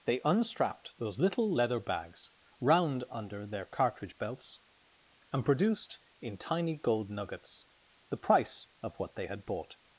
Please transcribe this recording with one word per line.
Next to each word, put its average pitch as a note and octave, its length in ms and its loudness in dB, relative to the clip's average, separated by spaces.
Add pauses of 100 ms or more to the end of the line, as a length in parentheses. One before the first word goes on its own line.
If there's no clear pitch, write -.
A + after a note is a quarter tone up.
They B2 200 2
unstrapped D#3 720 2
those G#2+ 220 -4
little G3 340 2
leather A#2+ 280 2
bags E2+ 520 -4 (280)
round C#3+ 500 4
under G#2 360 -8
their G2+ 200 -6
cartridge - 520 -2
belts - 440 -6 (720)
and C#3 140 0
produced F3+ 540 2 (220)
in G#2 160 -8
tiny E3 380 0
gold A2 340 2
nuggets G2+ 560 -8 (440)
the D#3 80 -2
price - 500 2 (140)
of A2 160 -6
what - 180 -6
they F#2+ 120 -4
had G2 180 -8
bought. F2 300 -6 (240)